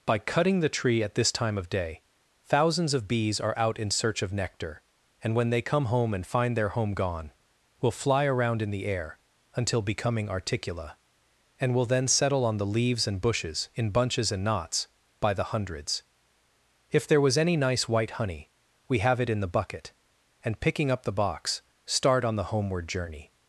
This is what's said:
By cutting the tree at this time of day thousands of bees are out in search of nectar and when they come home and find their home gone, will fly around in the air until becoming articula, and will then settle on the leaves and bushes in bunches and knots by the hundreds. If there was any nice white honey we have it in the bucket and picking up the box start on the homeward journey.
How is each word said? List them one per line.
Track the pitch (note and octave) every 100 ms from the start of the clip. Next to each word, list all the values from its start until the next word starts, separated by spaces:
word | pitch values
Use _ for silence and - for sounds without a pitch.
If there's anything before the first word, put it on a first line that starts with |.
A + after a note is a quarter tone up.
| -
By | A2
cutting | - - F3+ F#3+
the | D3+
tree | - B2+ A#2
at | G#2
this | - A#2
time | - A2+ G#2
of | F2
day | G2 E2+ D#2+ _ _ _ _ _
thousands | C#3+ E3 D#3+ E3
of | C3+ G2+
bees | A#2+ G#2+ G#2
are | A2 A#2
out | A2+ A2
in | G#2
search | - A2+ -
of | F#2+
nectar | G2+ F#2 _ E2 D#2 _ _ _ _
and | A2+ A2+
when | A#2
they | A#2+
come | - D3 B2+
home | B2 A#2
and | G2 F2+
find | B2 A#2+ A2+
their | G#2
home | A#2+ G#2+
gone, | G2+ F#2 E2 D#2 _ _ _ _ _
will | B2
fly | - C#3 C3+
around | C#3+ B2+ A#2+ A2+
in | G#2+
the | G2+ G2+
air | F#2 D#2 - _ _ _ -
until | A#2 B2
becoming | G#2 G#2 B2 A2+ G#2
articula, | F#2+ - A#2+ - E2+ D#2 - _ _ _ _ _ _
and | C3 B2
will | A#2
then | B2+ C3
settle | - C#3+ C#3 A#2
on | G#2+
the | G2+
leaves | A2 B2 A#2 -
and | G2
bushes | A#2 A2 E2 E2 - -
in | A2+
bunches | A#2+ B2 - G#2+
and | G2
knots | G2+ G#2 D#2+ - - _ _ _
by | G#2+
the | G2 F#2
hundreds. | A2+ F#2 D2+ D2 - _ _ _ _ _ _ _ _ _
If | D3+ -
there | D3+
was | C#3 B2+
any | E3 E3
nice | C3 B2+ -
white | A2+ A2+
honey | - G#2+ D#2 - _ _ _ _
we | B2
have | A#2+ B2
it | A#2
in | G#2
the | F#2+
bucket | A2 F#2 F2+ - _ _ _ _ _
and | A#2+ G#2+
picking | D#3+ D#3 C#3+
up | B2+
the | - G#2
box | G2+ D#2 - - _ _ -
start | - C#3+ B2+
on | A#2 G#2+
the | F2+
homeward | A2 G2+ F#2 E2+
journey. | F#2 E2+ D#2 - _